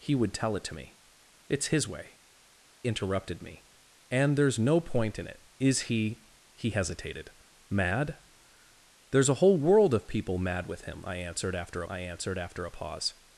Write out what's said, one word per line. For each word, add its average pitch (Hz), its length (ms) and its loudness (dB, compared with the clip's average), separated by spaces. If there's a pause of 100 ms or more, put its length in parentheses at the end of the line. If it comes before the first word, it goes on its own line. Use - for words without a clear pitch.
"He 147 140 0
would 110 180 2
tell 110 220 -2
it 90 80 -4
to - 100 -10
me." 71 240 -14 (500)
"It's 143 200 -2
his 147 200 0
way." 85 300 -14 (680)
"Interrupted 95 560 -2
me. 82 220 -16 (440)
And 139 280 2
there's 139 200 4
no 139 220 4
point 113 400 0
in 85 80 -10
it. - 140 -16 (180)
Is 131 320 4
he" 110 380 -2 (240)
he - 160 -4
hesitated, 90 640 -4 (380)
"mad?" 98 480 0 (960)
"There's 131 160 6
a 135 140 2
whole 190 160 8
world 180 360 6
of 104 140 0
people 95 300 -2
mad 90 300 -2
with - 180 -10
him," 82 200 -10
I 90 120 -8
answered 90 360 -6
after 87 360 -6
I 95 120 -8
answered 90 360 -6
after 87 300 -8
a 85 60 -8
pause. 78 420 -8 (240)